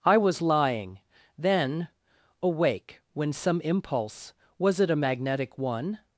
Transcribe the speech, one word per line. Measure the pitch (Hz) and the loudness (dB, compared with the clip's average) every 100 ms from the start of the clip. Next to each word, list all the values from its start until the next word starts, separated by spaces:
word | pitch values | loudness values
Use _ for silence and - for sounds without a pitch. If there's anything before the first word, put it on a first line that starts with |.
I | 170 214 | 4 4
was | 196 175 | 4 2
lying, | 165 151 139 113 95 95 _ _ _ - | 2 2 2 0 -8 -16 _ _ _ -6
then, | 180 190 131 156 170 _ _ _ _ _ | 0 0 0 -4 -8 _ _ _ _ _
awake, | 180 160 165 98 - - _ | -2 2 0 0 -10 -20 _
when | - 151 | -6 -4
some | 139 185 170 | -2 -2 -2
impulse | 156 185 - 127 107 - - _ _ _ | 0 -2 -2 -4 -4 -10 -20 _ _ _
was | 190 185 | 0 2
it | 185 | 2
a | |
magnetic | 151 139 127 135 135 131 - | 2 0 -2 -2 -2 -4 -4
one? | 131 113 165 214 _ | -4 -4 -6 -8 _